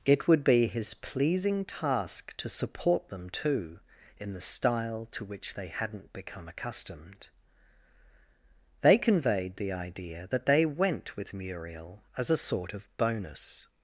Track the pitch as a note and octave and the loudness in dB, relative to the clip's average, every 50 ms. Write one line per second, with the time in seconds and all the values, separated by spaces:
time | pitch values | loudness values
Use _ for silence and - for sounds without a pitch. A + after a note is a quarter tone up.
0 | _ - C#3+ C#3 - - E3 D3+ C#3 C#3+ B2 A#2+ A#2+ G2 F#2 A#2+ G#2+ - - _ | _ 6 4 6 8 6 6 6 8 6 8 8 6 4 2 -2 -4 -4 -6 _
1 | - - - B2+ C#3 D#3 F3+ F#3 F#3 G3+ G3+ G3 F#3+ - - - - C#3+ C3 A2 | -12 -8 -2 0 2 2 2 2 2 0 0 0 -2 -4 -6 -2 0 2 2 2
2 | F#2 E2+ - - - - - - - A#2+ - - - - _ - - F3 F3 F3 | 0 -2 -6 -10 -10 -12 -12 -8 -8 -6 -4 -4 -4 -4 _ 0 2 2 2 2
3 | - - G2+ F#2 F2+ F2+ - - - D3+ C#3+ A#2 F2 D#2+ E2 F#2 _ _ - - | 0 -6 -10 -10 -8 -8 -10 -2 0 0 0 0 -2 -6 -12 -16 _ _ -20 -20
4 | - - - - G#2 G2+ G2 F2+ - - - - - B2 A#2+ A#2 A2+ A2+ A2+ A2+ | -20 -20 -14 -10 -8 -8 -6 -6 -4 -6 -4 2 2 2 2 2 -2 -4 -4 -6
5 | A2+ - - - G#2 G2 G2+ G2 - - - - F#2+ E2+ - - A2+ G#2 G#2+ G2 | -8 -8 -10 -10 -8 -8 -10 -10 -10 -10 -8 -8 -8 -8 -4 -6 -6 -4 -6 -10
6 | E2+ - - F#2+ F#2 - - F#2+ E2 F2 - - - A#2+ - - - - F2 D2+ | -12 -12 -14 -14 -12 -12 -12 -12 -12 -12 -12 -8 -8 -8 -8 -8 -10 -10 -12 -12
7 | D#2+ F2 G2+ - - - _ _ _ _ _ _ _ _ _ _ _ _ _ _ | -14 -18 -18 -20 -20 -20 _ _ _ _ _ _ _ _ _ _ _ _ _ _
8 | - - _ _ _ _ _ _ _ _ - _ _ _ _ _ - D3 F#3+ A#3 | -20 -20 _ _ _ _ _ _ _ _ -20 _ _ _ _ _ 8 8 8 8
9 | - A#3+ G#3 E3+ C3 B2+ G#2 G2 F#2 F#2+ F#2+ - G#2 F#2+ F#2+ F2+ F2+ F2+ F2 - | 6 4 4 4 4 4 2 2 0 -4 -4 -4 -2 -2 -2 -2 -4 -6 -8 -8
10 | F2+ E2+ E2 E2 F2+ F#2+ - B2 - - C#3+ D#3 E3 D#3 C#3+ D#3 F#3+ G3 D3+ F#2 | -8 -8 -8 -10 -4 -2 -4 0 2 4 4 4 4 2 2 0 0 0 0 -2
11 | - - - - G2 - - G2 F#2 F#2 F2+ E2+ E2 E2+ E2 D#2+ D#2+ F2 F#2+ G#2+ | -6 -10 -8 -8 -8 -8 -6 -8 -6 -6 -6 -6 -8 -8 -8 -10 -10 -12 -14 -18
12 | _ _ _ - B2 - D#3+ D3 - - B2 F#2+ F2+ F2 - G2+ - _ _ - | _ _ _ -4 0 0 0 0 2 -2 -2 -2 -2 -6 -8 -10 -12 _ _ 0
13 | A#2 A2+ A2+ A2 F#2+ D#2 C#2+ - - - - - - _ _ _ | 0 0 0 -2 -6 -8 -10 -12 -12 -12 -14 -14 -16 _ _ _